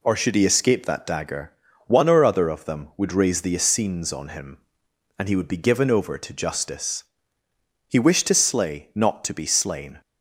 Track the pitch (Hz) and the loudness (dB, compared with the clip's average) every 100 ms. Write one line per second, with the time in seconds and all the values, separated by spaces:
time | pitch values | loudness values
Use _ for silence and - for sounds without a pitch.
0 | 123 107 - 104 95 - - 123 - 73 | 0 0 2 4 4 4 2 2 0 -6
1 | - 80 76 71 73 _ _ _ - 123 | -6 -6 -6 -10 -12 _ _ _ 2 4
2 | 165 165 131 95 82 78 - 78 73 - | 6 6 4 2 0 -2 -8 -8 -10 -6
3 | 98 92 92 87 92 87 - - 104 87 | -2 2 2 2 -2 -2 0 0 -2 -4
4 | 80 69 73 80 69 67 _ _ _ _ | -6 -8 -10 -12 -14 -18 _ _ _ _
5 | _ - 98 98 80 87 113 120 139 110 | _ -8 -2 -2 -2 -2 0 2 2 2
6 | 87 69 - 69 85 - - 67 - - | 0 -10 -12 -6 -6 -4 -8 -8 -8 -10
7 | _ _ _ _ _ _ _ _ _ 127 | _ _ _ _ _ _ _ _ _ 2
8 | 135 180 - 196 - 95 87 73 - 107 | 4 2 0 0 2 0 -2 -4 -10 0
9 | 107 - - - 78 - 98 78 71 71 | 0 0 -10 -8 -2 -2 -2 -8 -10 -18
10 | _ _ | _ _